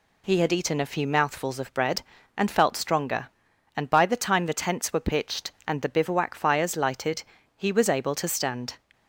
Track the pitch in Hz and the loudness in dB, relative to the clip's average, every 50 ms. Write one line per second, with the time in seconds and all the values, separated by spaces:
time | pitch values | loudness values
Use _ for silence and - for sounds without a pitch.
0 | _ _ _ _ _ - 190 175 170 165 175 180 - - 160 147 143 - - 156 | _ _ _ _ _ 2 4 4 4 4 2 0 0 -2 -2 -2 -2 -2 -2 -2
1 | 143 139 147 151 147 143 - - - 135 127 135 131 - _ 135 127 127 160 - | -2 2 2 2 2 0 -2 -6 -6 -6 -4 -6 -8 -6 _ 0 0 0 0 -4
2 | - _ - - _ _ _ - 202 202 - - 160 - - - - - 165 151 | -6 _ -20 -20 _ _ _ -2 -2 0 4 4 4 4 2 -4 -2 0 0 0
3 | 143 127 123 - 127 - _ _ _ _ _ _ _ _ _ - 147 131 - 156 | 0 -2 -4 -4 -6 -8 _ _ _ _ _ _ _ _ _ -6 -2 4 6 6
4 | 170 185 240 240 - - 196 180 175 160 151 - - 165 180 - - - - 160 | 6 4 2 -4 0 0 2 2 2 0 -2 -2 -2 -2 -2 -2 -4 -4 -4 -2
5 | - - 151 151 - - - - - - _ _ - - 156 143 156 156 _ 160 | -2 0 0 0 -2 -2 -8 -8 -8 -10 _ _ -6 -4 -4 -2 -4 0 _ 0
6 | 160 - 180 175 170 - - - - 151 147 147 165 175 - 160 143 131 131 - | 0 2 0 0 -2 -2 -6 -2 2 2 2 2 0 -2 0 0 0 0 -2 -2
7 | - 151 160 - - - - _ _ _ _ _ - 196 190 220 226 196 147 135 | -4 -4 -4 -4 -10 -16 -20 _ _ _ _ _ -4 0 2 2 4 4 2 0
8 | 127 147 147 - - 165 - - - 135 123 123 123 123 - - _ _ _ _ | 0 -2 -4 -2 -4 -4 -2 -2 -2 -2 -4 -4 -8 -10 -12 -16 _ _ _ _
9 | _ | _